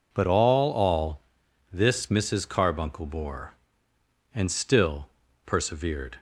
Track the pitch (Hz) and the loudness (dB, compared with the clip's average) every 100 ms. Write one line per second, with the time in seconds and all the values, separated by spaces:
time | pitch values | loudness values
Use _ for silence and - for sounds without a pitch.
0 | _ - 87 95 120 131 147 120 98 82 | _ -2 2 4 4 4 0 0 2 2
1 | 80 76 _ _ _ _ _ 87 117 123 | -2 -6 _ _ _ _ _ 0 2 0
2 | - 101 104 101 - - 92 80 80 - | 0 -2 0 -4 -2 0 0 0 -6 -8
3 | 78 80 73 67 65 _ _ _ _ _ | -10 -8 -8 -10 -14 _ _ _ _ _
4 | _ _ _ 110 95 - - 107 85 73 | _ _ _ -4 -2 -4 2 4 4 -2
5 | 71 _ _ _ - 90 - 80 85 73 | -12 _ _ _ -4 -2 -2 -6 -6 -6
6 | 64 - | -10 -14